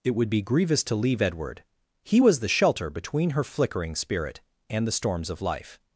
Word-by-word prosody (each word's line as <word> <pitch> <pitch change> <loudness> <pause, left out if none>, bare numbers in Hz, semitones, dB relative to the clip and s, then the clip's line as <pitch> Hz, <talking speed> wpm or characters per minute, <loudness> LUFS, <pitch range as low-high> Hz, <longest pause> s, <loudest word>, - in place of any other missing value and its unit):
It 125 -1 0
would 115 -1 0
be 110 -1 +1
grievous 150 - +2
to 115 - -2
leave 125 +2 0
Edward. 85 -5 -3 0.4
He 220 - +4
was 225 - +7
the 110 - -4
shelter - - +3
between 160 +3 -3
her 145 0 0
flickering 90 - -3
spirit - - -4 0.3
and 110 +1 -2
the 110 - 0
storms 85 -3 -3
of - - -9
life. - - -6
115 Hz, 200 wpm, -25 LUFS, 105-150 Hz, 0.4 s, was